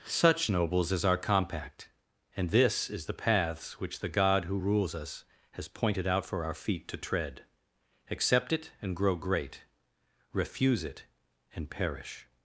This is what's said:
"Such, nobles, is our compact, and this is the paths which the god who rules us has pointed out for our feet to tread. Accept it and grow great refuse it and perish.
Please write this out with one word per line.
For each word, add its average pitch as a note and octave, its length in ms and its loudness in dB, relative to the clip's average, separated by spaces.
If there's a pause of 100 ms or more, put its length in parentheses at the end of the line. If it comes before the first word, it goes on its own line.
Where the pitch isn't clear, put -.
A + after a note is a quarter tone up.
"Such, - 440 4
nobles, F2+ 440 2
is F2+ 120 0
our F#2 140 4
compact, F2 720 -2 (460)
and F2 140 -2
this A2+ 400 2
is F#2 160 -8
the - 80 -6
paths F2 680 0
which - 200 -6
the F#2 80 -4
god F#2+ 380 2
who F#2+ 120 -2
rules G2 380 0
us D2+ 300 -8 (280)
has - 160 -10
pointed G2 380 0
out F#2 200 2
for E2+ 200 -4
our D#2+ 100 -2
feet - 340 -4
to - 80 -8
tread. D#2 480 -4 (680)
Accept - 420 2
it - 280 -4
and F#2 160 -4
grow F#2+ 200 4
great E2 460 -2 (760)
refuse G2+ 480 2
it C#2+ 200 -10 (500)
and D#2 160 -6
perish. - 580 -4 (160)